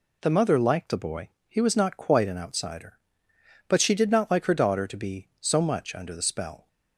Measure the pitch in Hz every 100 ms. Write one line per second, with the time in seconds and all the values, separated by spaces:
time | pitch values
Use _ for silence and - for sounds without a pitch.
0 | _ _ 156 165 220 139 117 156 _ 98
1 | 82 80 87 _ _ - 233 220 190 -
2 | - 139 98 90 82 - 85 82 - _
3 | _ _ _ _ _ _ _ - - 202
4 | 220 226 208 180 - 160 110 98 98 101
5 | 104 95 - _ - 151 165 113 - 90
6 | 87 85 - - 82 80 _ _ _